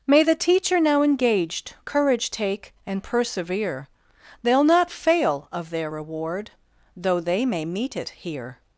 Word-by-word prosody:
May 290 +3 +8
the 325 0 +4
teacher 360 +2 +3
now 295 -3 +4
engaged, 235 - +1
Courage 275 -5 +1
take, 200 -1 -4
and 195 0 -5
persevere; 185 - -3 0.6
They'll 255 +4 +5
not 345 +3 +5
fail 315 - +1
of 170 -2 -7
their 165 -2 -4
reward, 160 +6 -7 0.4
Though 180 -1 0
they 175 +8 -1
may 170 -11 -2
meet 200 - -4
it - - -5
here. 130 -7 -10
205 Hz, 145 wpm, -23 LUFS, -, 0.6 s, May